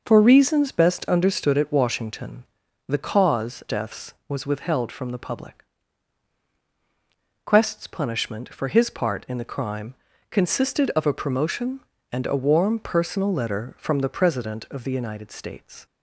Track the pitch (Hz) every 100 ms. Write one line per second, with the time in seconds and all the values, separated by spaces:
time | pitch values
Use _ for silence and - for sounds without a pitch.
0 | - 220 214 269 269 302 277 - 170 -
1 | - 175 185 - 147 139 147 143 123 -
2 | 110 - 113 120 - _ _ _ - 139
3 | - 202 185 120 113 - - 107 110 -
4 | - _ _ 139 139 139 - 143 120 -
5 | 123 123 - 120 - _ _ _ _ _
6 | _ _ _ _ _ _ _ _ _ _
7 | _ _ _ _ - 214 220 - - -
8 | 135 113 - 110 120 - 131 220 240 -
9 | 117 98 - 123 117 - 113 107 107 -
10 | _ _ _ - 180 - 262 - 269 156
11 | 147 139 143 127 160 - 247 269 _ _
12 | _ 127 120 139 139 156 196 226 - 175
13 | 170 196 196 170 117 104 120 - - 143
14 | 131 - 180 131 110 110 - 131 131 127
15 | 117 107 107 - - - _ - - _